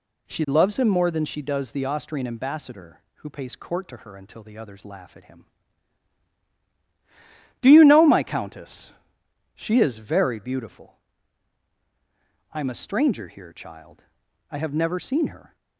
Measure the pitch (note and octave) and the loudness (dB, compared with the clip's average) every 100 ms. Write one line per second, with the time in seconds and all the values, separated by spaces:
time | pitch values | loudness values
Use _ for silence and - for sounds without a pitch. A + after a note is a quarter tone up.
0 | _ _ _ - D3 C#3+ G3 G#3 A#3 F3+ | _ _ _ -6 2 4 4 2 2 2
1 | F3 D#3+ D3+ D3+ C#3 C#3 C3+ C#3+ C3 D3 | 2 0 -4 -6 -4 -4 -4 -6 -4 -4
2 | - D3 B2 A#2 C3 D3+ - G#2+ E2+ D#2+ | -6 -6 -6 -6 -6 -6 -10 -14 -16 -20
3 | _ _ D3+ - B2+ - - F3 F#3 A#2 | _ _ -14 -10 -10 -12 -8 -8 -8 -16
4 | A2 G2 F#2+ A2+ G#2+ G#2+ G#2+ G2 G#2 G2 | -16 -18 -18 -18 -16 -14 -14 -14 -16 -16
5 | F2+ G2+ F2 E2 - _ _ _ _ _ | -16 -20 -20 -20 -20 _ _ _ _ _
6 | _ _ _ _ _ _ _ _ _ _ | _ _ _ _ _ _ _ _ _ _
7 | _ _ - - _ _ B3+ D#4 D4 D4+ | _ _ -20 -20 _ _ 8 10 10 8
8 | E4 F#3+ B2+ A#2 G2+ G2+ E2+ - - _ | 6 4 0 -6 -6 -12 -16 -16 -18 _
9 | _ _ _ _ _ _ - A#3+ D#3+ A2 | _ _ _ _ _ _ 0 2 2 0
10 | G#2+ E3+ D3+ A2+ A2 C3 G#2+ - F#2+ _ | -2 0 0 -4 -6 -6 -8 -16 -20 _
11 | _ _ _ _ _ _ _ _ _ _ | _ _ _ _ _ _ _ _ _ _
12 | _ _ _ _ _ D#3 C3+ A#2 - G3+ | _ _ _ _ _ -6 -6 -6 -6 0
13 | D4 D#3 F2+ - E2+ - F2 D#2+ D#2+ - | 0 -2 -8 -14 -18 -16 -16 -16 -20 -20
14 | _ _ _ _ _ D3 D3+ D3 E3 F3+ | _ _ _ _ _ -6 -4 -2 -2 -4
15 | - C#4+ D#4 E2+ - _ _ | -4 -2 -2 -6 -20 _ _